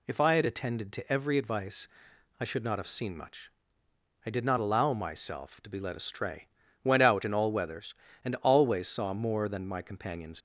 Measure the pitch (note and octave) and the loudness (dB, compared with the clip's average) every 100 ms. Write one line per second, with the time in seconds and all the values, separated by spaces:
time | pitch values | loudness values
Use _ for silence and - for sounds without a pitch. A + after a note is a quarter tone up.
0 | - B2 D3+ D#3+ B2+ - B2 A#2 G2+ - | -6 2 4 4 2 -2 -4 -4 -4 -8
1 | - C3+ C#3 C#3+ A#2 G#2+ G2 - - - | -2 -2 2 0 0 -4 -4 -8 -10 -16
2 | - _ _ _ A2+ C3+ A2+ G2+ F#2 - | -20 _ _ _ -4 -2 -2 -2 -4 -4
3 | A2 E2 - - - _ _ _ _ _ | -4 -6 -12 -16 -20 _ _ _ _ _
4 | _ _ - A#2 A#2+ B2 G#2 A2 D3 A2+ | _ _ -4 -2 0 2 2 4 2 0
5 | F2 D2+ - D2+ C#2 - G#2 G2+ F#2+ - | -4 -4 -6 -6 -10 -16 -10 -6 -6 -6
6 | - - G2 D#2 - _ _ _ C3 C3 | -8 -4 -6 -6 -16 _ _ _ 2 8
7 | C3 G2+ G#2+ G#2 G#2+ G#2+ E2+ E2 - - | 8 6 2 2 2 0 -2 -6 -14 -20
8 | - - B2+ B2 C3 C#3 C3 F#2+ F2+ - | -20 -10 -6 0 4 6 6 2 -2 -4
9 | G2 G2 A2+ G#2+ G#2 G2 F#2+ F#2 - F#2+ | -4 -2 -2 0 -2 -4 -4 -6 -8 -10
10 | G2 E2+ D#2+ E2 | -8 -8 -10 -12